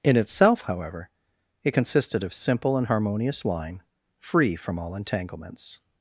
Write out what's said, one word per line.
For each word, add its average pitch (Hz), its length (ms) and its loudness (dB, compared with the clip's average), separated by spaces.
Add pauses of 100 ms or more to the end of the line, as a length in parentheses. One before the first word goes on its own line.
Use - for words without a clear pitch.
In 135 140 6
itself, 196 460 4
however, 85 460 -8 (540)
it 143 100 0
consisted 123 520 2
of 95 100 -6
simple 135 440 0
and 123 100 -2
harmonious 107 600 -2
line, 87 360 -4 (380)
free 131 360 0
from 87 220 -6
all 85 180 -8
entanglements. 90 840 -8 (220)